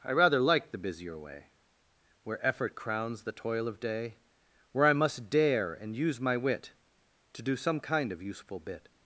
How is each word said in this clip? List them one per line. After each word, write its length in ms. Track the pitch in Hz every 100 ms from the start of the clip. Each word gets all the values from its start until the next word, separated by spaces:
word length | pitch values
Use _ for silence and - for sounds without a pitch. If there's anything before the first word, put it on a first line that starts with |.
I 80 | -
rather 280 | 139 175 139
like 320 | 135 160 -
the 60 | 101
busier 400 | 95 82 87 80
way 300 | 73 71 - _ _ _ _ _ _ _
Where 220 | 110 113
effort 300 | 131 - 117
crowns 480 | - 113 110 113 113
the 80 | 113
toil 360 | - 113 113 117
of 120 | 104
day, 380 | 117 110 117 107 _ _ _ _ _
Where 140 | 127
I 80 | 147
must 360 | 143 151 - 107
dare 440 | 147 151 123 90
and 220 | 78 110
use 240 | 110 160 120
my 180 | 127 123
wit 340 | 135 110 - _ _ _ _ _ _
To 80 | -
do 140 | 120
some 240 | 131 170 156
kind 320 | - 156 127
of 100 | 85
useful 380 | 98 95 - 95
bit. 300 | 80 87 - _